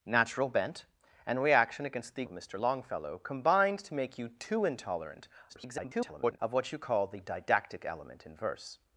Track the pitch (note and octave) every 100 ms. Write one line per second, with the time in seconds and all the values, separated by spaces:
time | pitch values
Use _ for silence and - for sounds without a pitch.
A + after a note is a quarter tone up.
0 | - A#2 A2+ - C3+ A2+ F#2 - - _
1 | _ - - B2+ C#3+ C3+ A2+ - C#3+ B2+
2 | - - G#2+ F2+ - G2 A#2+ C3 - F2
3 | D2+ E2+ - C3+ C#3+ F#3+ G3 G3+ - D3
4 | B2+ - A#2 - - A3 G3 B2 - F2
5 | D#2 - - - - - C3 A#2+ C#3 A#3
6 | - D3 A#2+ - A2+ B2+ B2+ D3+ - A2
7 | G2 G2+ F#2 F#2 - G#2+ - E2+ D#2 E2
8 | C2+ B1+ D#2 D#2+ A2 - - - _